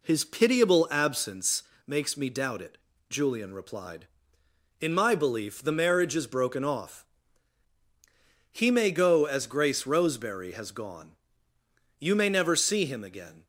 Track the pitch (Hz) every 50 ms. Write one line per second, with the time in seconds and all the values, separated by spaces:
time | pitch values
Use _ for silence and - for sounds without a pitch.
0 | _ - 160 147 - - - - 226 240 254 247 233 190 180 165 165 - 147 147
1 | 147 147 131 - - 107 95 95 92 - - - - _ _ _ _ - 143 147
2 | 147 - - 143 139 127 113 131 135 131 117 95 90 - - _ _ _ _ _
3 | _ _ - 143 147 139 123 110 101 95 98 95 87 - 113 104 92 90 85 80
4 | - _ _ _ _ _ _ _ _ _ _ _ _ _ _ _ 156 160 165 185
5 | 208 240 226 165 147 135 117 110 104 104 - - 131 156 156 160 170 175 180 180
6 | 175 147 147 165 139 113 - 131 127 123 - 135 135 147 143 117 92 - - -
7 | - _ _ _ _ _ _ _ _ _ _ _ _ _ _ _ _ _ _ _
8 | _ _ _ _ _ _ _ _ _ _ _ - 226 247 247 240 220 196 170 175
9 | 180 180 170 156 147 147 139 139 131 - 127 143 151 143 131 - - 131 147 170
10 | 175 165 135 113 117 110 98 95 92 92 85 107 107 98 101 113 110 101 87 80
11 | 80 80 82 _ _ _ _ _ _ _ _ _ _ _ _ _ _ _ _ _
12 | 143 165 202 208 208 202 196 190 175 165 165 - - - 208 214 180 131 135 113
13 | 101 95 95 98 87 82 80 80 _